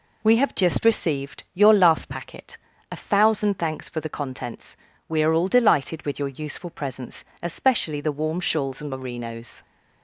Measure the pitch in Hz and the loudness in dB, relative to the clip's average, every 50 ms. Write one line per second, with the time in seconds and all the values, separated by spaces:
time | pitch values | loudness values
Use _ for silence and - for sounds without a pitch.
0 | _ _ _ _ _ 214 226 226 269 269 - - 190 175 - - - 226 214 - | _ _ _ _ _ 4 4 4 2 0 0 0 0 2 2 4 2 2 2 2
1 | - 175 147 139 135 139 - - - _ _ 175 208 214 214 196 185 170 160 - | 0 -2 -2 -2 -6 -10 -12 -18 -18 _ _ 4 6 6 6 8 6 6 4 2
2 | - _ 131 131 - - - - _ - - - _ _ _ _ _ _ - - | -2 _ -8 -8 -8 -10 -14 -16 _ -16 -20 -20 _ _ _ _ _ _ -14 -14
3 | - - 208 196 214 220 220 - 214 208 196 - 175 156 156 151 - - - 160 | -4 -2 2 4 4 4 4 2 0 0 0 0 -2 -4 -4 -6 -10 -6 -6 -4
4 | - 160 - - 143 135 127 - 131 120 110 _ - - - _ _ _ _ _ | -4 -4 -4 -4 -6 -6 -4 -6 -6 -6 -6 _ -14 -18 -18 _ _ _ _ _
5 | _ _ 160 156 151 160 160 165 175 190 240 247 233 214 170 156 - - 160 156 | _ _ 0 2 2 4 2 2 2 4 2 4 6 6 4 4 0 -4 -8 -4
6 | - 147 139 - 143 139 131 135 156 147 - - - 170 _ - 151 135 - - | -4 -4 -2 -2 -4 -4 -4 -6 -8 -8 -8 -8 -10 -10 _ -4 -4 -4 -4 -6
7 | 127 - - - - _ _ _ - 170 - - _ 269 247 - - - 147 147 | -8 -6 -6 -10 -10 _ _ _ -8 -6 -6 0 _ 2 2 2 -2 -2 -4 -2
8 | 143 156 143 143 156 156 160 180 - - - 160 139 135 131 - 147 147 135 131 | -2 -2 -2 0 -2 -2 -2 -2 -2 -2 -2 0 -2 -2 -4 -6 -6 -6 -6 -6
9 | 131 127 123 120 120 117 117 117 117 - - - _ _ _ _ _ _ _ _ | -6 -6 -6 -6 -6 -6 -6 -8 -10 -12 -14 -14 _ _ _ _ _ _ _ _